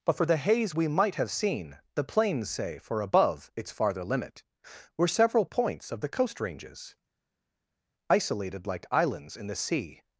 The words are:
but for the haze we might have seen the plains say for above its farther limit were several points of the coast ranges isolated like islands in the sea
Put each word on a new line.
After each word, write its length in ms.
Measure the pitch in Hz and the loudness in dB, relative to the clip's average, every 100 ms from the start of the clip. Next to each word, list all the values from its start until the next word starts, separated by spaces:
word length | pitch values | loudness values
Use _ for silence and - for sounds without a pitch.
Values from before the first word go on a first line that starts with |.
but 140 | - 151 | 0 2
for 80 | |
the 120 | 160 160 | 2 4
haze 380 | 151 233 214 | 4 2 2
we 140 | 151 160 | 0 2
might 300 | 156 208 156 | 2 2 0
have 140 | 113 | -2
seen 480 | - 208 127 78 - _ | 0 -2 -2 -6 -14 _
the 100 | - | -6
plains 440 | 135 - 220 143 104 | 0 2 2 0 -2
say 300 | - 95 76 | -4 -6 -6
for 220 | - 110 | -4 -2
above 500 | 101 190 131 78 - - | 4 6 4 0 -10 -10
its 160 | 107 | -10
farther 320 | - 107 92 | 0 0 0
limit 380 | 90 127 - - _ _ - - - - | -2 -2 -2 -12 _ _ -20 -20 -16 0
were 120 | 170 | 0
several 360 | - 226 240 | 4 4 4
points 460 | 180 - 233 82 - | 2 0 -2 -4 -8
of 100 | 110 | -6
the 80 | 143 | -6
coast 300 | - 254 - | -2 -2 0
ranges 560 | 101 71 67 - - _ _ _ _ _ _ _ _ _ _ _ _ | -6 -6 -14 -16 -18 _ _ _ _ _ _ _ _ _ _ _ _
isolated 580 | 196 - 110 95 95 98 | 2 2 -4 -4 -6 -6
like 200 | 92 - | -6 -2
islands 460 | 135 170 117 - | 0 0 -2 -10
in 140 | - 104 | -12 -8
the 80 | 107 | -6
sea 460 | - 160 85 - _ | -2 -2 -4 -14 _